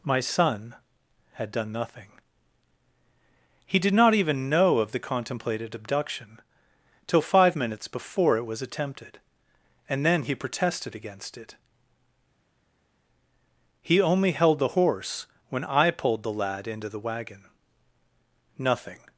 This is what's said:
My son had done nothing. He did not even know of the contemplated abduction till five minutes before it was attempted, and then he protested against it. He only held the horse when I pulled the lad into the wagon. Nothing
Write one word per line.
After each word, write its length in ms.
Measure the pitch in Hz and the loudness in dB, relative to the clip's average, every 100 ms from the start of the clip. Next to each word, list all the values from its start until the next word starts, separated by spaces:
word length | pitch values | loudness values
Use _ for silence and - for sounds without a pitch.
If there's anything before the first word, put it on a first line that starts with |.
My 160 | - 131 | 0 -2
son 540 | 120 - 165 104 113 - _ _ _ _ _ | 0 2 2 0 -10 -18 _ _ _ _ _
had 180 | - 107 | -8 -4
done 200 | 117 107 | -4 -4
nothing. 360 | 110 117 - 101 - _ _ _ _ _ _ _ _ _ _ _ _ _ _ _ | -6 -6 -10 -20 -20 _ _ _ _ _ _ _ _ _ _ _ _ _ _ _
He 100 | 185 | 0
did 160 | 190 | 2
not 220 | 202 233 | 6 6
even 340 | 214 160 139 135 | 4 0 -2 0
know 300 | 156 185 127 | 4 4 4
of 140 | 104 | 0
the 60 | 131 | -4
contemplated 760 | - 127 113 123 - 110 113 | -4 -4 -4 -6 -4 -4 -6
abduction 640 | 107 107 143 147 - 104 113 _ _ _ _ _ _ | -12 -4 -4 -4 -10 -14 -20 _ _ _ _ _ _
till 160 | - 170 | 2 2
five 340 | - 190 180 | 6 6 6
minutes 340 | 156 117 107 - | 4 -4 -4 -10
before 480 | 123 - - 170 113 | -10 -6 2 4 4
it 80 | |
was 160 | 117 113 | 0 -8
attempted, 580 | 127 - 143 - - - _ _ _ _ _ _ _ | -8 -6 -6 -8 -18 -20 _ _ _ _ _ _ _
and 160 | 139 | 0
then 180 | 151 170 | 2 2
he 120 | 127 | -2
protested 600 | 131 123 - 180 - - | -6 -6 -2 -2 -2 -10
against 420 | 107 107 98 - - | -12 -14 -14 -16 -16
it. 180 | 110 - _ _ _ _ _ _ _ _ _ _ _ _ _ _ _ _ _ _ _ _ _ _ | -20 -20 _ _ _ _ _ _ _ _ _ _ _ _ _ _ _ _ _ _ _ _ _ _
He 180 | - 175 | 2 4
only 300 | 175 190 190 | 6 4 2
held 280 | 147 165 147 | 4 4 4
the 160 | 131 | 2
horse 520 | 185 180 98 - - - _ _ | 2 2 0 -8 -12 -14 _ _
when 160 | 127 | -8
I 260 | - 143 165 | 0 2 2
pulled 320 | 165 131 110 | 2 -2 0
the 80 | 110 | -4
lad 360 | 107 98 98 104 | -2 -4 -4 -8
into 220 | 110 110 | -8 -8
the 100 | 107 | -8
wagon. 460 | 113 113 110 101 98 _ _ _ _ _ _ _ _ _ _ - | -6 -8 -10 -16 _ _ _ _ _ _ _ _ _ _ _ -4
Nothing 420 | 131 120 - 90 _ | 0 0 -4 -18 _